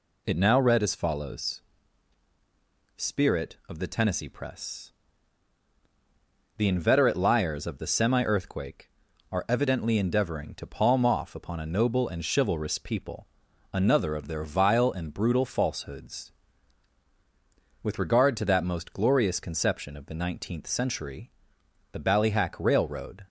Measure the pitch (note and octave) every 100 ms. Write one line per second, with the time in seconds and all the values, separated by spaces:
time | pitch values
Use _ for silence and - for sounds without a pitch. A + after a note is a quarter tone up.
0 | _ _ - E2+ G2+ B2+ B2+ A#2 G2+ -
1 | E2 D2 C#2+ A1+ - - _ _ _ _
2 | _ _ _ _ _ _ _ _ _ -
3 | - - C#3+ F2 E2 - - D#2+ F2 -
4 | A2 - C#2+ - C2+ - - - - _
5 | _ _ _ _ _ _ _ _ _ _
6 | _ _ _ _ _ - G#2 F2+ E2+ C3+
7 | C3 F2+ F#2+ A#2 F2 D2+ E2+ C#2+ D#2 -
8 | A#2 B2+ A2+ G#2 - - C#2 - - _
9 | _ _ _ F2+ - A#2+ C3 C3 A2+ A2+
10 | F#2 G#2 F2 D2+ D2+ E2 - - A2 C3
11 | B2 F#2+ - - - E2 D#2+ F2+ A#2+ B2
12 | B2 E2+ E2+ - A#2 D#2+ D2+ - - G#2+
13 | - C#2+ - _ _ _ _ F#2+ G2 C#3+
14 | E2+ D2+ C#2+ D#2 D2+ E2 G2 A#2 B2 F2+
15 | D#2+ E2 A2+ B2 C3 - F2 - - C#2
16 | C#2+ - - _ _ _ _ _ _ _
17 | _ _ _ _ _ _ _ _ A2+ -
18 | E2+ A#2 C#3 A#2+ G2 F#2 F2+ F2 - -
19 | A2+ C#3 G2+ - - E2 A2 - - D2
20 | C#2+ D#2+ F2 F2 - E2 - - B2+ -
21 | D2 C2+ A#2 _ _ _ _ _ _ -
22 | D2+ G#2 A2 G#2 F2 - F#2 C3+ D#2 D2
23 | B1+ F#2+ F#2+